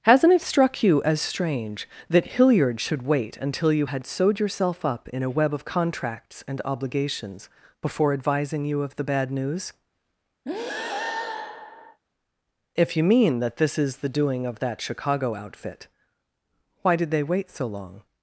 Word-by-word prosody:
"Hasn't 270 +10 +9
it 360 - +5
struck 265 -5 +3
you 170 -10 +5
as 155 0 +2
strange 120 - -3 0.2
that 175 +1 +3
Hilliard 200 - +5
should 145 +1 -2
wait 130 -6 0
until 140 +4 0
you 150 -1 +2
had 135 -2 -5
sewed 200 +3 +2
yourself 185 -4 -1
up 125 -5 -3
in 130 +1 -5
a 130 - -1
web 150 +3 +1
of 145 -1 -5
contracts 165 -10 -4
and 135 0 -5
obligations 135 -7 -4 0.3
before 150 -2 +1
advising 145 +2 -1
you 145 0 -1
of 140 -1 -6
the 145 - -4
bad 135 -2 -1
news?" 135 +7 -4 3.0
"If 170 -1 +2
you 160 - +3
mean 205 - +5
that 120 -1 -3
this 155 -1 +1
is 140 -3 -1
the 140 - -3
doing 135 -2 -1
of 120 -3 -6
that 125 -4 -4
Chicago 135 -6 -2
outfit, 105 0 -12 1.0
why 180 -3 +4
did 165 -2 -2
they 150 -2 +2
wait 185 +5 -2
so 135 - -6
long? 100 -2 -10
145 Hz, 160 wpm, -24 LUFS, 130-170 Hz, 3.0 s, Hasn't